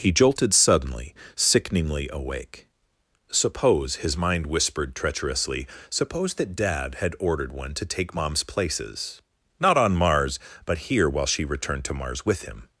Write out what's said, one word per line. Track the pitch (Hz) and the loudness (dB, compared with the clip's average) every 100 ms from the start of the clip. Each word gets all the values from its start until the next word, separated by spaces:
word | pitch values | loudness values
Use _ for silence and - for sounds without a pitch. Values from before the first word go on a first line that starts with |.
He | 101 | 2
jolted | 85 131 139 120 | 6 4 6 2
suddenly, | - - 85 67 58 60 - - | 4 6 4 2 -8 -10 -16 -18
sickeningly | - - 120 - 92 78 73 71 | -2 4 4 2 0 0 -2 -4
awake. | 71 65 67 - - _ _ _ _ _ _ _ | -6 -6 -6 -8 -18 _ _ _ _ _ _ _
Suppose, | - 117 - 131 82 67 - | 0 0 2 4 4 0 -4
his | 82 76 | -4 -2
mind | 87 87 73 | 0 0 0
whispered | 82 - - 69 | 0 0 -2 -6
treacherously, | - 76 - 71 67 - 67 67 - - | -4 -4 -2 -4 -2 -4 -6 -8 -16 -8
suppose | - 147 170 185 | -4 -2 -2 -4
that | - 120 | -2 -6
Dad | 92 101 73 67 | -2 -2 -2 -6
had | - 90 - | -4 -4 -2
ordered | 90 78 65 | 0 0 -4
one | 67 67 | -8 -8
to | 76 | -8
take | 101 - 90 | -6 -4 -4
Mom's | - 76 76 | -2 -2 -2
places... | - - 90 - 53 52 - - _ _ _ _ | -2 -2 -2 -4 -8 -8 -10 -12 _ _ _ _
not | 185 151 | 4 6
on | 110 | 4
Mars, | 90 87 76 67 - - - | 4 4 4 2 -4 -12 -14
but | - 85 - | -4 -4 0
here | 123 78 | 2 2
while | 71 69 | 2 -2
she | - | -2
returned | 73 73 - 71 | -4 -4 -4 -6
to | 69 | -6
Mars | 69 64 64 | -6 -6 -4
with | - 101 | -2 -2
him. | - 53 - _ | -4 -16 -20 _